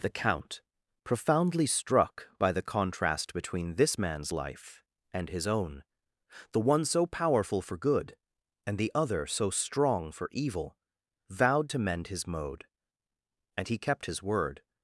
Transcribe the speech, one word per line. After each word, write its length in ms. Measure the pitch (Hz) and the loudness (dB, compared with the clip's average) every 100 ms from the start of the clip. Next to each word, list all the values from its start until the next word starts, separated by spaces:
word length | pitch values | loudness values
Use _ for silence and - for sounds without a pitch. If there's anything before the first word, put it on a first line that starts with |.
The 80 | 98 | -4
Count, 520 | - 120 78 - - _ _ _ _ | 0 0 0 -4 -14 _ _ _ _
profoundly 640 | - 120 - 156 175 165 147 | -4 0 2 4 4 2 2
struck 600 | - - 131 85 - - _ | 0 4 4 4 -2 -20 _
by 120 | 95 | 2
the 120 | 90 | 2
contrast 720 | - 110 95 - 87 78 - | 0 0 0 0 0 0 -4
between 420 | 87 - 90 85 | -6 -4 -4 -4
this 220 | 85 151 - | 2 2 2
man's 360 | 90 78 73 | -2 -2 -4
life 500 | 80 69 - - - _ _ _ | -4 -4 -10 -18 -20 _ _ _
and 160 | 95 87 | -6 -4
his 160 | 92 | -4
own 380 | 90 110 85 69 - _ _ _ _ - - | -2 0 -2 -8 -18 _ _ _ _ -20 -2
the 80 | 113 | 2
one 260 | 113 151 | 4 4
so 200 | 156 170 | 2 0
powerful 560 | 170 - 165 123 95 101 | 0 0 2 2 2 -2
for 160 | - 87 | -2 -2
good, 380 | 139 123 - - _ _ _ _ | 0 0 -2 -14 _ _ _ _
and 120 | - 101 | -6 -2
the 140 | 110 | 0
other 300 | 147 151 90 | 0 0 -2
so 240 | 71 - 101 | -2 -2 0
strong 600 | - - 139 143 101 80 | 0 -2 2 2 2 -4
for 180 | - - | -8 -6
evil 460 | 123 143 90 73 _ _ _ _ _ _ | -4 -4 -4 -6 _ _ _ _ _ _
vowed 420 | 95 127 143 151 | 2 4 4 0
to 100 | 139 | 0
mend 300 | 98 85 85 | 0 0 -4
his 180 | 92 87 | -6 -6
mode. 380 | 82 73 67 - _ _ _ _ _ _ _ _ - | -4 -4 -8 -16 _ _ _ _ _ _ _ _ -8
And 120 | 98 | -4
he 80 | 117 | -4
kept 300 | - 139 - | -2 -2 -4
his 140 | 82 | -6
word. 420 | 95 104 73 69 _ _ | -2 0 0 -4 _ _